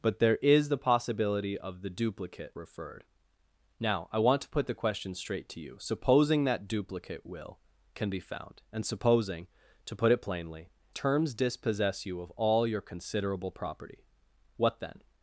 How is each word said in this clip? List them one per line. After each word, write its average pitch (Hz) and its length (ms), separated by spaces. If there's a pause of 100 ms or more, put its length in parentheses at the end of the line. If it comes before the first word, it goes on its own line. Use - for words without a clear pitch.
But 110 180
there 113 180
is 147 320
the 143 100
possibility 104 760
of 92 240
the 98 80
duplicate 95 680
referred. 82 480 (760)
Now, 107 320
I 110 60
want 127 240
to - 80
put 143 160
the 120 80
question 101 400
straight 87 360
to - 100
you 73 200
supposing 147 640
that 101 240
duplicate 95 580
will 85 340 (340)
can 104 160
be 95 100
found - 420 (100)
and 110 140
supposing 101 640 (380)
to 110 100
put 113 160
it 120 100
plainly 82 480 (220)
terms 139 440
dispossess 107 680
you 90 160
of 87 100
all 113 360
your 107 140
considerable 95 720
property - 540 (520)
what 113 240
then?" 82 200 (220)